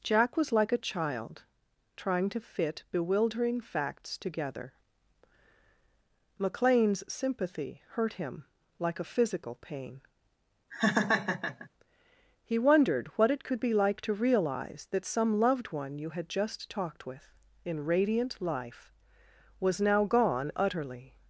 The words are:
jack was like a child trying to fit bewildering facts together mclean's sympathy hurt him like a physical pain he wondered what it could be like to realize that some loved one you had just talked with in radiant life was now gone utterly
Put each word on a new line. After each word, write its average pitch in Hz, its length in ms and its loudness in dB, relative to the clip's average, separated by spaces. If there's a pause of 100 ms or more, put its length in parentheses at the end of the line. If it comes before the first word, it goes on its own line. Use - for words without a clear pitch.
jack 226 320 2
was 311 160 0
like 214 200 4
a 240 80 0
child 147 640 -4 (520)
trying 185 340 0
to 226 100 -4
fit - 520 -4
bewildering 226 680 2
facts - 560 -6
together 147 560 -6 (1700)
mclean's 214 680 4
sympathy 175 800 -4
hurt 226 240 -2
him 151 320 -8 (340)
like 170 200 -2
a 170 60 -4
physical 185 500 0
pain 135 460 -10 (2500)
he 226 160 -2
wondered 233 560 4
what 226 160 4
it 285 140 -4
could 254 160 -2
be 233 120 0
like 202 280 2
to 214 120 -2
realize 196 760 0
that 190 140 -2
some 226 340 2
loved 247 320 2
one 143 260 -6
you 151 120 -6
had 165 180 -6
just - 420 -4
talked 180 360 -6
with 131 260 -12 (320)
in 156 220 -4
radiant 208 560 0
life 131 500 -6 (680)
was 185 180 0
now 208 240 4
gone 170 520 2
utterly 139 600 -4 (140)